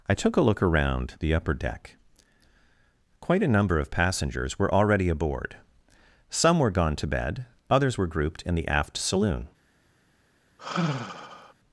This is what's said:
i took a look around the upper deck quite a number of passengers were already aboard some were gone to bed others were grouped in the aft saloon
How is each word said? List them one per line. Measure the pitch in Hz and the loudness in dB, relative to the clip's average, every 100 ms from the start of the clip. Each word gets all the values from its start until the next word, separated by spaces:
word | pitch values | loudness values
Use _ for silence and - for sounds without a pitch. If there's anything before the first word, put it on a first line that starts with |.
| - | -2
i | |
took | 101 220 | 0 2
a | 220 | 4
look | 127 107 | 2 4
around | 95 80 69 65 64 - | 2 4 2 -2 -6 -6
the | 80 | -2
upper | 80 - | 0 0
deck | 69 58 - - _ _ _ _ _ _ _ _ _ _ _ _ _ | -4 -4 -8 -16 _ _ _ _ _ _ _ _ _ _ _ _ _
quite | - 180 | -2 0
a | 180 | 4
number | 104 101 82 | 2 4 0
of | 71 | 0
passengers | - 87 - 67 62 65 - | 0 0 0 -4 -4 -6 -2
were | 98 | 0
already | 95 104 101 90 | 2 4 4 2
aboard | 76 80 67 - - _ _ _ _ _ _ _ | 0 -2 -4 -10 -14 _ _ _ _ _ _ _
some | - 160 170 | 0 2 4
were | 120 | 2
gone | 90 80 73 | 2 0 0
to | 76 | -4
bed | 67 64 123 127 _ _ | -4 -4 -8 -12 _ _
others | 131 139 110 | 2 2 0
were | 90 | -2
grouped | 80 76 - | 0 -2 -4
in | 87 | -4
the | 85 78 | -2 0
aft | 73 73 - | -2 -2 -6
saloon | - 95 104 65 - _ _ _ _ _ _ _ _ _ _ _ - - 160 131 107 - - - - _ _ | -4 0 0 -2 -8 _ _ _ _ _ _ _ _ _ _ _ -8 -4 -2 -4 -10 -14 -18 -20 -20 _ _